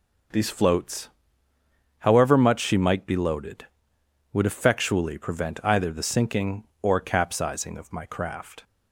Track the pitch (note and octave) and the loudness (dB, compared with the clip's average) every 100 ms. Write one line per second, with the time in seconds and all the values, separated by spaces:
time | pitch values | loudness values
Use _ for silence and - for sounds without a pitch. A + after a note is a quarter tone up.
0 | _ _ _ A2 G#2+ - F#2+ F2+ - - | _ _ _ -4 -4 2 2 2 -2 -14
1 | - _ _ _ _ _ _ _ _ _ | -14 _ _ _ _ _ _ _ _ _
2 | G#2 A2+ B2+ C#3+ A#2+ A#2 - G2+ F#2 F#2+ | 4 6 6 6 4 2 0 2 2 0
3 | - F#2 F2 D2+ C#2+ - - _ _ _ | 0 -2 0 -4 -8 -16 -20 _ _ _
4 | _ _ _ G#2 G2 - B2+ A2+ - F#2+ | _ _ _ 0 0 2 0 2 -2 -2
5 | E2 D2 - E2 D#2+ D#2 - G#2 F2 D#2+ | -2 -6 -10 -6 -6 -4 0 0 0 -4
6 | - B2 A#2 G#2 G2 G2+ - _ G#2 F#2 | -2 -2 0 -2 -4 -6 -14 _ 0 0
7 | - F#2 F2 - D#2 C#2 E2+ D#2+ D2+ E2 | 0 -2 0 -4 -6 -6 -10 -12 -12 -14
8 | D#2 - F2 D2 - - _ _ _ | -12 -8 -8 -8 -16 -20 _ _ _